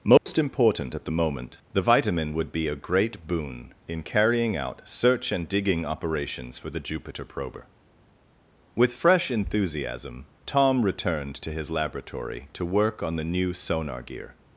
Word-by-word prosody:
Most - - +7
important 115 - +2
at - - -8
the - - -4
moment, 80 -7 -2 0.2
the - - +3
vitamin 80 -3 +4
would 80 +1 -2
be 80 -1 -1
a 75 - -2
great 95 +4 0
boon 75 -8 -5
in 80 -1 -6
carrying 110 +6 +3
out 65 -2 -5
search 125 0 +3
and 85 - -2
digging 100 -3 +1
operations 75 -5 -4
for - - -9
the - - -5
Jupiter 80 -3 -7
prober. - - -9 1.1
With 120 +1 +4
fresh 170 +3 +4
enthusiasm, 75 - -2 0.2
Tom 135 -3 +4
returned 80 -7 -1
to 80 - -7
his 80 0 -6
laboratory 75 -2 -4
to 90 - -5
work 105 +5 +1
on 80 0 -2
the 80 - -2
new 90 +2 0
sonar 80 -8 -3
gear. - - -12
80 Hz, 155 wpm, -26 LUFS, 75-105 Hz, 1.1 s, Most